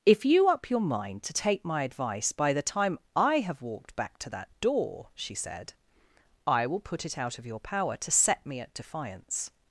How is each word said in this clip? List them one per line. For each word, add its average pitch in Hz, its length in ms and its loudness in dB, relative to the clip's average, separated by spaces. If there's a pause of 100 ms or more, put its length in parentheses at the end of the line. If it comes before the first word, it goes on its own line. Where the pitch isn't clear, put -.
"If 214 220 8
you 359 220 8
up - 240 0
your 240 100 2
mind 104 420 -2
to - 100 -10
take - 300 0
my 156 200 -2
advice 120 480 -4
by 147 220 2
the - 100 0
time 196 340 0 (180)
I 285 260 4
have 180 200 -6
walked 117 340 -10
back - 240 -6
to - 120 -10
that 98 180 -10 (100)
door," 233 540 0
she - 220 -10
said, - 400 -8 (720)
"I 120 180 4
will 156 140 -2
put - 260 -8
it 156 140 -8
out 123 180 -4
of 117 80 -18
your 113 140 -8
power 175 380 -4
to - 140 -6
set - 320 2
me 135 160 -8
at 120 140 -12
defiance. 117 760 -10 (180)